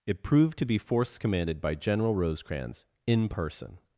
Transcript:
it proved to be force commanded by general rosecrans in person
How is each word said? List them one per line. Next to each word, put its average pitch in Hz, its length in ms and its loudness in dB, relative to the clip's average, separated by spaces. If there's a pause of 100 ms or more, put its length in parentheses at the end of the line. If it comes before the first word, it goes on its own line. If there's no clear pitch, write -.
it 98 160 -4
proved 156 340 4
to 147 80 -2
be 117 140 2
force 120 400 -2
commanded 85 420 0
by 78 160 0
general 107 400 0
rosecrans 78 720 -4 (200)
in 113 220 4
person 87 520 -8 (180)